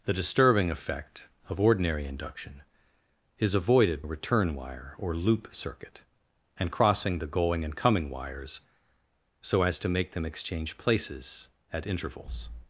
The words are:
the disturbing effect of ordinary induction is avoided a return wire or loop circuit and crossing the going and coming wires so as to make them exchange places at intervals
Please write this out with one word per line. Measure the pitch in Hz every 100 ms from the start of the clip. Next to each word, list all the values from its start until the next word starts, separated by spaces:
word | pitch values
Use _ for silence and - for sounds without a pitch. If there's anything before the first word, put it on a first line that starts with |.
the | -
disturbing | 92 87 - 131 107 90
effect | 76 - 71 - - - _ -
of | 90
ordinary | 107 107 87 76 69
induction | 67 67 - - 69 - _ _ _ _ _ _ _
is | 107
avoided | 98 90 127 101 73
a | 78
return | 78 - 117 90
wire | 71 65 65 67 -
or | 95 82
loop | 95 113 -
circuit | - - - - - _ _ _ _ _ -
and | 90
crossing | - 110 98 98 87
the | 78
going | 87 85 85
and | 78
coming | 76 123 101 73
wires | 65 67 67 67 - _ _ _ _ _ _ _ _
so | - 101
as | 90 82
to | 95
make | 90 90
them | 87
exchange | 80 - - 82 80 -
places | - 113 - 67 - - - _ _
at | 80
intervals | 76 87 76 - - - - -